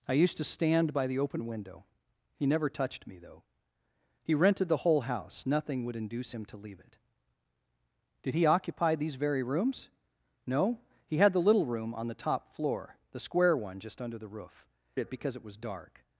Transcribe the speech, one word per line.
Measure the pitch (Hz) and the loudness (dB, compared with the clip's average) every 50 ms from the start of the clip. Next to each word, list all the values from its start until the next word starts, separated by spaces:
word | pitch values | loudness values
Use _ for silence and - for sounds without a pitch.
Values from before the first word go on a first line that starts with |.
| _ | _
I | - 131 | 2 4
used | 143 170 180 - | 4 4 4 2
to | - 151 | -2 -4
stand | - - - 170 160 160 165 165 151 135 | -4 -2 0 2 2 4 2 2 2 0
by | 143 131 | -2 -2
the | 131 131 131 | 0 0 -2
open | 139 139 - 120 117 | -2 -2 -2 -6 -6
window. | 117 113 110 101 95 87 85 - _ _ _ _ _ _ _ _ _ _ | -6 -6 -8 -8 -10 -14 -18 -20 _ _ _ _ _ _ _ _ _ _
He | _ 147 | _ 2
never | 135 147 160 156 139 | 2 2 2 0 -2
touched | - - 135 127 - - - | -2 -2 -4 -4 -4 -12 -14
me, | - 95 87 | -16 -16 -16
though. | 85 82 80 82 _ _ _ _ _ _ _ _ _ _ _ _ _ _ _ _ _ | -16 -18 -20 -20 _ _ _ _ _ _ _ _ _ _ _ _ _ _ _ _ _
He | - 156 | 0 2
rented | 143 165 196 196 - 185 | 6 6 4 6 4 2
the | 160 165 | 0 0
whole | 135 - 175 156 147 | 2 4 4 4 4
house. | 113 135 127 104 80 87 - - - | 2 0 -4 -4 -4 -8 -14 -6 -2
Nothing | 135 143 151 - - 139 127 120 | 0 0 0 0 -2 -4 -4 -4
would | 120 117 | -4 -4
induce | 113 110 104 117 120 123 - | -6 -6 -6 -6 -6 -6 -6
him | - 113 107 | -8 -10 -10
to | - - | -10 -12
leave | 101 101 107 98 82 | -14 -14 -14 -16 -16
it." | - _ - _ _ _ _ _ _ _ _ _ _ _ _ _ _ _ _ _ _ _ _ _ _ _ _ _ | -20 _ -20 _ _ _ _ _ _ _ _ _ _ _ _ _ _ _ _ _ _ _ _ _ _ _ _ _
"Did | - 135 127 | -6 -2 0
he | 170 170 | 4 4
occupy | 151 160 185 - - - - 170 165 160 | 6 4 4 2 -6 -4 0 0 2 2
these | 151 151 160 139 | 0 -2 -6 -4
very | 127 143 147 143 135 123 | -2 -2 0 0 0 -2
rooms?" | 120 135 160 220 269 262 - - - _ _ _ _ _ _ _ _ _ _ _ | 0 0 0 0 0 -2 -4 -12 -16 _ _ _ _ _ _ _ _ _ _ _
"No. | 127 127 139 175 226 247 - _ _ _ _ _ | -2 0 0 2 0 -2 -6 _ _ _ _ _
He | _ 160 | _ 2
had | 147 196 202 180 | 4 4 6 6
the | 185 | 4
little | 170 196 220 214 160 | 4 6 6 6 4
room | 123 120 113 110 113 117 | 2 0 -2 -2 -4 -4
on | 113 117 | -4 -4
the | 117 113 | -6 -6
top | - - 160 139 127 _ _ - | -4 -2 -2 -2 -2 _ _ -8
floor, | - 151 143 120 98 90 - - _ _ _ | -4 -2 -2 -2 -2 -6 -12 -18 _ _ _
the | - 123 | -10 -10
square | - - - 175 180 180 160 | -10 -2 2 4 6 6 4
one | 131 107 95 92 95 | 4 0 -4 -8 -8
just | 98 110 - - | -10 -10 -8 -8
under | 127 120 117 | -8 -6 -6
the | 110 107 | -8 -10
roof. | 101 104 107 92 87 - - _ _ _ _ _ _ _ 131 | -10 -10 -12 -12 -12 -18 -20 _ _ _ _ _ _ _ -6
It | 117 - | -4 -4
because | 131 - - 139 120 | -6 -6 -6 -6 -6
it | 123 - | -6 -12
was | 107 98 | -12 -12
dark. | 104 117 113 98 87 80 - _ - _ _ _ | -10 -8 -8 -8 -8 -10 -16 _ -20 _ _ _